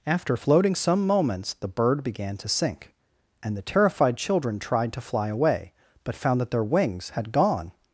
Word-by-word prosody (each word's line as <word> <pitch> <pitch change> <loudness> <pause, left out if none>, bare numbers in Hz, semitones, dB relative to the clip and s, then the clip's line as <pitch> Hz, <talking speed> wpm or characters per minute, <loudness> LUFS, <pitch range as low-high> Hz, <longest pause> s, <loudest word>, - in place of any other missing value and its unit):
After 155 -4 0
floating 170 - +4
some 185 +4 +2
moments, 185 - +1
the 100 - -8
bird 120 +8 +1
began 100 -4 -6
to 105 - -12
sink, 90 - -2 0.5
and 105 -1 -4
the 100 - -8
terrified 185 - +3
children 125 - -1
tried 115 +3 -2
to 125 - -8
fly 105 -2 -3
away, 105 - 0 0.3
but - - -5
found 130 -3 +1
that 125 -1 -4
their 115 -2 +1
wings 95 -4 0
had 110 -1 -7
gone! - - +1
120 Hz, 180 wpm, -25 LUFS, 105-155 Hz, 0.5 s, floating